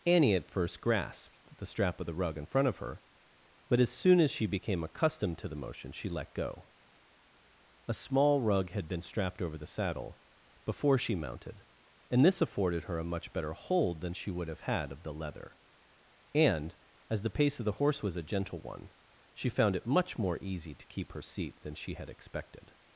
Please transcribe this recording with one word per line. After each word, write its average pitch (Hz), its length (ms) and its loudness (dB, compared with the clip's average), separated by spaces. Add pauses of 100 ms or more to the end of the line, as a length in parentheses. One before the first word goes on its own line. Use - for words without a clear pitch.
Annie 165 280 6
at 90 160 0
first 87 320 -2
grasped - 760 -4
the - 80 -8
strap 92 340 0
of 85 80 -4
the 82 80 -4
rug 82 200 0
in 76 120 -8
front 139 200 2
of 110 120 0
her, 62 240 -8 (680)
but 123 100 4
as 123 120 6
soon 180 280 8
as 151 120 6
she 113 160 0
became 92 360 0
accustomed 92 540 -2
to - 100 -10
the 76 80 -6
motion, 65 360 -8
she - 180 -6
let 80 240 -6
go. 71 360 -6 (1160)
A 117 60 -2
small 143 480 2
rug 98 300 2
had 95 160 -4
been 85 160 -4
strapped 95 400 -4
over 78 160 -4
the 76 80 -10
saddle, 76 520 -4 (460)
before 135 320 2
she 117 160 -2
mounted, 73 500 -6 (460)
and 127 160 6
this 185 160 4
afforded 87 440 0
her 85 120 -4
a 82 60 -2
much 85 280 -4
better 78 220 -4
hold 95 480 -2
than 87 120 -4
she - 180 -6
would 87 160 -2
have 80 140 -8
had 80 300 -2
of 71 120 -12
the 78 100 -8
leather; 73 440 -10 (760)
and 87 420 4 (320)
as 107 140 -2
the 110 80 0
pace 147 300 2
of 113 60 -4
the 101 80 2
horse 143 280 0
was 90 140 -2
a 87 80 -4
gentle 95 360 -2
one, 50 320 -12 (440)
she - 140 -2
found 107 260 4
it 90 100 -4
much 156 320 2
more 92 240 0
easy 85 320 -6
to - 140 -16
keep - 240 -6
her 76 100 -8
seat - 400 -8
than 76 140 -8
she - 180 -8
had 73 160 -10
expected. - 640 -12 (220)